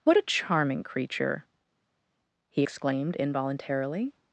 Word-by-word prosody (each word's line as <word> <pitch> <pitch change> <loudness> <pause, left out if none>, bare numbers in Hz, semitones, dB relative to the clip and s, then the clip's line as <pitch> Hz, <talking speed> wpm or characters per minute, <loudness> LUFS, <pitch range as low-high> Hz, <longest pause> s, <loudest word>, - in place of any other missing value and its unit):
'What 325 +5 +8
a 420 - +9
charming 150 - +2
creature!' 130 0 -2 1.0
he 145 - +1
exclaimed 140 +3 0
involuntarily. 140 - -1
140 Hz, 95 wpm, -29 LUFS, 135-170 Hz, 1.0 s, a